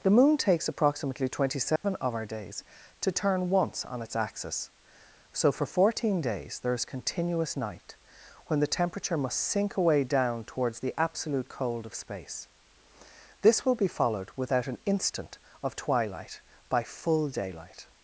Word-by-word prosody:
The 190 - +5
moon 270 +8 +8
takes 185 - +3
approximately 145 -3 0
twenty 135 +1 0
seven 160 +9 +1
of 125 -2 -2
our 110 -1 -3
days 105 -3 -8 0.4
to 190 - +2
turn 185 -1 +1
once 190 -1 +2
on 125 -2 -7
its 115 - -8
axis. 110 -1 -3 0.6
So - - +4
for - - -3
fourteen 200 0 +3
days 115 -8 -4
there 125 0 0
is 125 0 0
continuous 165 +5 -2
night, - - -7 0.5
when 150 - +1
the 150 0 +2
temperature 175 0 0
must 130 -3 0
sink 200 0 0
away 160 -6 +5
down 125 -4 +1
towards 120 -1 -2
the 130 +1 -3
absolute 155 -5 -1
cold 120 -3 -4
of 110 - -13
space. - - -8 0.9
This 220 +5 +7
will 255 -1 +4
be 200 -5 +2
followed 105 - -1
without 130 0 0
an 125 - -5
instant 200 -1 -1 0.2
of - - -3
twilight - - -2 0.3
by - - +3
full 160 -3 0
daylight. 95 - -8
145 Hz, 160 wpm, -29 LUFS, 125-185 Hz, 0.9 s, moon